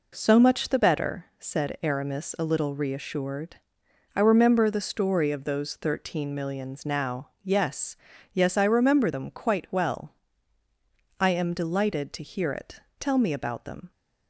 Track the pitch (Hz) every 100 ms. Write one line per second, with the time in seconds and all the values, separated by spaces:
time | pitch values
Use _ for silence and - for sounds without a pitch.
0 | _ - - 226 254 254 - 254 196 156
1 | - - - _ - 165 147 - 156 139
2 | 143 139 - - 160 160 147 143 143 135
3 | - 147 135 139 165 - _ _ _ _
4 | _ - 214 226 233 233 220 208 - -
5 | 190 185 147 143 147 143 143 - 160 156
6 | - 156 143 143 139 135 131 135 147 143
7 | 131 123 139 _ 190 196 156 - - -
8 | - - _ 185 180 202 202 233 254 285
9 | 208 135 135 - - 196 - 185 160 -
10 | 151 _ _ _ _ _ _ _ _ _
11 | _ _ 190 175 175 175 165 185 214 156
12 | 143 - 147 - 165 - - - _ _
13 | - 262 214 143 127 120 - - 175 _
14 | _ _